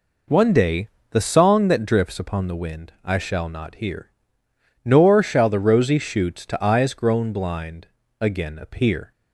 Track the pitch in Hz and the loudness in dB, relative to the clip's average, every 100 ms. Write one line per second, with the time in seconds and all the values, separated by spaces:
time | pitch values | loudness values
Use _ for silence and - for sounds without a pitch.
0 | _ _ _ 156 233 151 87 82 104 _ | _ _ _ 2 4 2 2 -2 -6 _
1 | _ 113 - 160 180 208 196 131 110 107 | _ -4 2 4 6 4 2 0 2 0
2 | 90 - 92 101 92 85 85 80 82 _ | 0 -6 -6 -6 -4 -6 -8 -10 -16 _
3 | - 95 - 92 85 80 80 - 107 85 | -4 -4 -2 -6 -6 -10 -14 -10 -8 -8
4 | - _ _ _ _ _ _ _ 120 135 | -16 _ _ _ _ _ _ _ 4 6
5 | 185 208 - 139 113 101 101 113 127 147 | 6 4 2 0 2 2 2 2 2 -2
6 | - 107 87 - - - 104 117 131 - | -2 -2 -2 -4 -10 -4 0 0 0 -2
7 | 117 117 113 101 92 82 80 82 - _ | -2 0 -2 -6 -6 -6 -10 -16 -20 _
8 | _ _ 110 95 80 78 - - 123 85 | _ _ -4 -4 -8 -10 -16 -2 -2 -2
9 | - _ _ | -10 _ _